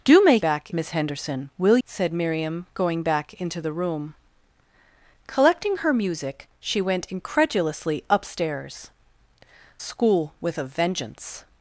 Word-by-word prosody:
Do 335 +9 +10
make 260 - +7
back, 150 -4 -1
Miss 165 -2 -3
Henderson, 145 -3 -4
will," 205 +6 +6
said 175 -4 -2
Miriam, 165 0 -2
going 170 -3 -1
back 150 -2 -1
into 170 -1 -6
the 160 -1 -3
room. 155 -3 -4 1.1
Collecting 340 +8 +3
her 320 -6 +1
music 165 - -3
she 205 - -1
went 185 -2 -1
incredulously 175 - 0
upstairs. 170 -8 -2 0.9
School 190 - +1
with 170 -1 -4
a 150 - -2
vengeance. 155 -1 -4
170 Hz, 125 wpm, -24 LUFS, 155-195 Hz, 1.1 s, Do